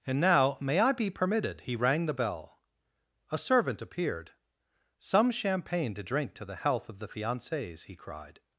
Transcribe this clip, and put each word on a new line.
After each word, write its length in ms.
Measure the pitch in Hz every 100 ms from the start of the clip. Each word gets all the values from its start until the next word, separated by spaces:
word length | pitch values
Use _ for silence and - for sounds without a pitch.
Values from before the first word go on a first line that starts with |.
And 140 | - 135
now, 380 | 175 165 135 139
may 200 | 135 160
I 140 | 247
be 180 | 254 208
permitted?" 500 | - 185 220 120 87
He 140 | -
rang 320 | 117 123 156 165
the 80 |
bell. 460 | 127 113 85 - _ _ _ _ _ _ _ _
A 60 | 156
servant 440 | - 254 156 107
appeared. 500 | 113 - 170 82 85 _ _ _ _ _ _ _
"Some 320 | - 202 247
champagne 640 | 233 202 190 - 175 131
to 100 | 101
drink 300 | 95 139 135 -
to 100 | 95
the 180 | 95
health 240 | 147 123 -
of 120 | 101
the 80 | 104
fiancés," 760 | 107 107 123 - 156 98 80
he 120 | - 87
cried. 440 | - 78 76 - _